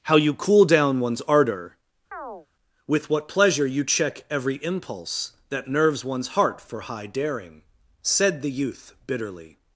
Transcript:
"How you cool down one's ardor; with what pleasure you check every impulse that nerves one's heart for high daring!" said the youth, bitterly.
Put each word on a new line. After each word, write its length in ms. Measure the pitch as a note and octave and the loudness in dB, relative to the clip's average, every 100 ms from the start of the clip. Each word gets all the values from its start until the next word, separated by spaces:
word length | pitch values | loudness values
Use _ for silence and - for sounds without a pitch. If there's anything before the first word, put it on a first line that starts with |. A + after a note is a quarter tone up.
"How 100 | - | 4
you 180 | D#3 D3+ | 4 4
cool 320 | C#3+ - G#3 | 0 4 6
down 340 | F3+ D#3 C#3+ C3 | 8 6 4 0
one's 220 | A#2+ A#2 | -2 -4
ardor; 560 | - D3 C#3 F#2+ F2 _ _ _ _ F#4 C4+ F#3+ D#3 _ _ _ - | 2 4 4 0 -10 _ _ _ _ -14 -12 -14 -18 _ _ _ -2
with 220 | D3+ - | -2 0
what 200 | D3+ D3+ | -4 -2
pleasure 360 | F#3 G3+ C#3+ C#3 | 4 4 4 -2
you 200 | C3+ C#3 | -2 -2
check 400 | - D3+ - _ | 0 -2 -4 _
every 260 | D3 B2+ C3+ | -4 -4 -4
impulse 760 | D#3+ F#3 - G2 E2 - - _ _ | -4 -6 -8 -12 -10 -10 -10 _ _
that 220 | C#3 C3 | -8 -4
nerves 340 | C#3+ D#3 C3+ | 2 2 2
one's 320 | B2 B2+ B2+ G3+ | -6 -6 -2 0
heart 240 | D#3+ - | 0 0
for 220 | - A2+ | -12 -12
high 240 | G2+ A2+ G#2 | -10 -12 -8
daring!" 560 | B2+ D3+ B2 F2 D#2 _ _ _ _ | -6 -4 -6 -10 -20 _ _ _ _
said 400 | - - G3 D#3 | -4 0 0 0
the 100 | D3 | -6
youth, 420 | C3 C3+ - - _ - | -4 -4 -6 -20 _ -8
bitterly. 540 | B2 G#2+ F2 D#2+ _ _ | -8 -8 -12 -18 _ _